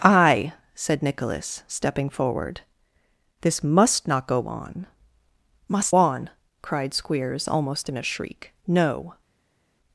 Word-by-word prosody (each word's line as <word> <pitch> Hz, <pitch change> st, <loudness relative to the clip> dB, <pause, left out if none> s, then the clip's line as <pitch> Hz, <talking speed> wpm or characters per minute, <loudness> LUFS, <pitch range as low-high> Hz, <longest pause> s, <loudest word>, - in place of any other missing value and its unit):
'I,' 165 Hz, -, +7 dB, 0.2 s
said 155 Hz, -2 st, -2 dB
Nicholas, 140 Hz, -1 st, -4 dB
stepping 140 Hz, 0 st, -2 dB
forward. 130 Hz, -4 st, -3 dB, 0.8 s
'This 165 Hz, -1 st, +1 dB
must 185 Hz, -, +5 dB
not 130 Hz, -4 st, 0 dB
go 125 Hz, -3 st, 0 dB
on.' 180 Hz, +2 st, -10 dB, 0.8 s
'Must 205 Hz, -3 st, +2 dB
on!' 170 Hz, -2 st, +4 dB, 0.3 s
cried 140 Hz, -3 st, -4 dB
Squeers, 140 Hz, 0 st, -2 dB
almost 150 Hz, -1 st, -2 dB
in 135 Hz, -, -5 dB
a 120 Hz, -, -7 dB
shriek. -, -, -6 dB, 0.2 s
'No! 175 Hz, -4 st, +1 dB
150 Hz, 115 wpm, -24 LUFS, 135-175 Hz, 0.8 s, I